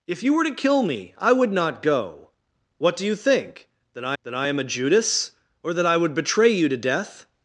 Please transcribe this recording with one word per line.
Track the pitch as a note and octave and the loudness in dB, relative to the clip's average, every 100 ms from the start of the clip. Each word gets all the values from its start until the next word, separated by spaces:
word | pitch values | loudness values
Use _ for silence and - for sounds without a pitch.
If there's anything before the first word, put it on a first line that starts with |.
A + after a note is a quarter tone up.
| - | -8
"If | F3 | -4
you | A#3+ | 0
were | D#4 | 0
to | D#4+ | 0
kill | B3+ C4+ C#4 | 0 2 2
me, | G#3 A#2 F#2 - | 2 -2 -8 -2
I | G#3 | 2
would | B3+ B3 | 4 2
not | F#3+ E3 A#2+ | 2 -2 -2
go. | C#3+ C#3 F#2+ D2 - _ _ _ _ _ | 0 0 -2 -12 -20 _ _ _ _ _
What | E3+ | -2
do | F3 | 0
you | G3+ | -4
think? | G#3 C#4 A#3+ F#2 - _ _ _ | -2 0 0 -2 -18 _ _ _
That | B2 | -12
I | B2+ C#3 | -8 -8
that | A#2+ | -6
I | B2 C#3 | -4 -4
am | C#3+ | -4
a | |
Judas, | B2+ A#2+ C3+ G#3 A3+ - - _ _ _ | -4 -4 2 2 2 -4 -6 _ _ _
or | D#3+ | -6
that | E3+ F3 | -2 0
I | E3+ | 2
would | E3+ | 0
betray | D3 D3 - A#3 | -2 -2 2 4
you | G3+ D3+ | 4 0
to | C3 | 0
death?" | B2+ C#3+ G#3 - _ _ | -2 -2 -6 -16 _ _